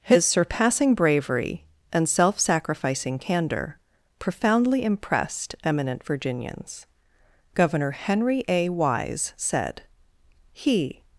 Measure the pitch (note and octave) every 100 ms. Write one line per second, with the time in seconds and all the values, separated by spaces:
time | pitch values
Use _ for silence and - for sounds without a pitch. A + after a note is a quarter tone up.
0 | - F3 - F#3 F3 - A3+ - C#4+ A#3
1 | E3 D3 C#3 B2 - E3+ _ _ _ E3+
2 | D#3+ - F3+ G#3 - E3 - D3+ C3+ C3+
3 | C3 C3 - F3 D#3 G#2 C2 - _ _
4 | _ _ - - G#3+ A3+ B3 C4 A3 G3+
5 | - C#3 - - - - D#3+ D3+ C3+ B2+
6 | - C#3+ C3+ B2 A#2 - - - - _
7 | _ _ _ _ _ - E3+ D#3 C#3+ C#3
8 | - G3+ B3 C4 - F3+ F3 F3 D3 F3
9 | - D#3 - - - D3 D2+ - - _
10 | _ _ _ _ _ - D4 A3 C3+ -
11 | _